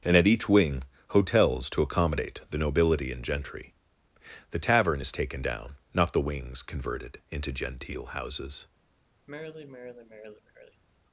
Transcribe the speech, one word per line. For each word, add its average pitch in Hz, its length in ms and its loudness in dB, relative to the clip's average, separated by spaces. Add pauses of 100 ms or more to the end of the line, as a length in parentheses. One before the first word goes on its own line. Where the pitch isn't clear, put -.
and 87 140 6
at 87 100 8
each 110 220 4
wing, 78 340 6 (260)
hotels 95 600 4
to - 140 0
accommodate 76 680 0
the 76 80 -4
nobility 76 540 2
and 62 120 -10
gentry. - 500 -8 (760)
The - 80 -2
tavern 90 420 2
is 65 120 -4
taken 67 320 -6
down, 58 340 -6 (180)
not 85 180 2
the 80 80 2
wings 67 420 -6
converted 62 580 -8 (100)
into 73 220 -6
genteel 64 540 -8
houses." 65 600 -10 (2500)